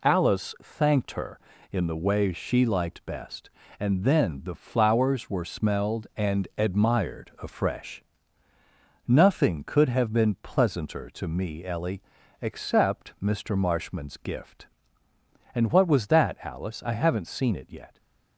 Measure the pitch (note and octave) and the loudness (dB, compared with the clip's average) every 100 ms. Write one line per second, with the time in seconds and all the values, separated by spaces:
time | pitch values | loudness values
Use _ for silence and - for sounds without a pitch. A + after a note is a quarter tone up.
0 | C#3 F3+ C3+ F#2+ - - - - D3+ D3 | 2 4 4 2 -2 -16 -20 0 2 2
1 | - - A#1 - _ - - G2 E2+ D#2+ | 0 -8 -8 -12 _ -20 -6 -2 0 0
2 | F2+ G#2 G2+ F2 - B2 A#2+ F#2+ E2+ - | 2 2 2 -2 0 2 2 2 -2 -6
3 | - D2 - - - _ - - G2+ F#2+ | -10 -10 -10 -16 -18 _ -20 -6 -2 0
4 | G#2 D#3 G#2 C#2+ E2+ E2+ - A#2 G#2+ A#2 | 2 2 2 -2 -8 -10 -4 2 2 4
5 | C3 C3 - F#2+ E2+ - G#2+ G2+ G#2 A2+ | 2 -2 -4 -6 -6 -2 0 0 -2 -4
6 | - - G#2 G2+ F#2 - G#2+ F#2 A2 A#2+ | -8 -4 0 0 -2 -2 0 2 2 2
7 | D2+ A1+ - - - - F2+ A#1 - - | -2 -6 -18 -14 -14 -2 -2 -2 -12 -18
8 | _ _ _ _ _ _ _ _ _ _ | _ _ _ _ _ _ _ _ _ _
9 | - C3 F#3+ - B2 D#2 - D3 D3 B2 | 2 6 6 4 0 0 -2 2 2 2
10 | A#2 A2+ A2 G2+ - - A#2 F2+ D#2 C#2+ | 0 2 2 0 -4 0 0 0 -8 -8
11 | C#2 - F2 E2+ F2+ D#2 F2+ E2+ F2+ G2 | -12 -8 -4 -2 -2 -6 -6 -4 -4 -8
12 | _ _ _ _ A#2 - - A3+ G#2 G#2 | _ _ _ _ -8 -8 -2 2 2 -2
13 | - _ G2+ G#2 - G2 F#2 E2+ - E2+ | -10 _ -2 -2 -2 0 0 -2 -4 -8
14 | D2 - - D2+ - _ - _ _ _ | -8 -10 -8 -8 -10 _ -20 _ _ _
15 | _ _ _ _ _ B2 A2+ F3 F#3 C#3+ | _ _ _ _ _ -2 2 4 4 2
16 | G#2 D#3+ G#2+ - D2+ B1+ F#2+ - - A2 | 4 2 2 -4 -12 -10 -10 -8 -6 0
17 | D#3+ A#2 E2+ - B2+ E2+ - D#2 - _ | 0 0 -6 -2 -2 -2 -8 -16 -16 _
18 | _ _ _ | _ _ _